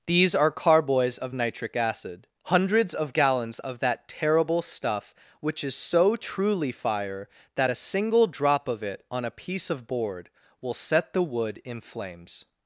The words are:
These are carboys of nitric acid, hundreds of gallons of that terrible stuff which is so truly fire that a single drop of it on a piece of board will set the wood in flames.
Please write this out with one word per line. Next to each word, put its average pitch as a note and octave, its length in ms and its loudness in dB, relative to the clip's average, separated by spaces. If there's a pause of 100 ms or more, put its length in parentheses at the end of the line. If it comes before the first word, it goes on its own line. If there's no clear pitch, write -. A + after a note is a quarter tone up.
These F3 260 4
are D#3 160 4
carboys C#3 680 4
of C3 160 -8
nitric A#2+ 420 -4
acid, A2 500 -4 (200)
hundreds F#3 480 2
of D3+ 180 -4
gallons B2+ 480 0
of B2+ 200 -10
that B2 280 -2
terrible D#3+ 540 0
stuff - 520 -6 (280)
which D3+ 200 -4
is C#3 140 -4
so F#3+ 400 4
truly F#3+ 560 -2
fire G2+ 560 -4 (280)
that C3 160 2
a B2 60 -2
single A3 520 2
drop C#3+ 420 0
of A2 140 -4
it G2 280 -6
on B2 140 -4
a A#2 60 -4
piece - 400 -6
of B2+ 160 -6
board G#2 420 -4 (320)
will B2 140 -4
set - 400 0
the F#3 80 2
wood A#2 420 -2
in A#2 160 -10
flames. F2+ 680 -12 (180)